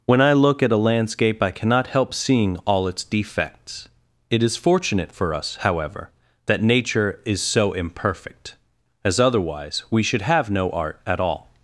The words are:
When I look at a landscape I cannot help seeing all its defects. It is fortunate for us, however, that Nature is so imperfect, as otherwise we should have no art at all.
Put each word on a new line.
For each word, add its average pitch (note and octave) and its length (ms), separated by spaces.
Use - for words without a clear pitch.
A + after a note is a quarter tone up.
When B2 140
I C#3+ 140
look C#3 300
at A#2+ 80
a A2+ 60
landscape A2+ 640
I F#2+ 80
cannot B2 360
help - 260
seeing G#2 520
all F#2+ 220
its F2+ 160
defects. - 840
It A2+ 120
is A2+ 160
fortunate E3+ 540
for E2 240
us, - 220
however, E2 540
that G2+ 160
Nature A2+ 640
is G2+ 160
so G2+ 320
imperfect, - 800
as F#2+ 160
otherwise E2 680
we A2 120
should G#2 200
have C3 280
no F#2+ 200
art D#2 360
at F2+ 140
all. F2+ 320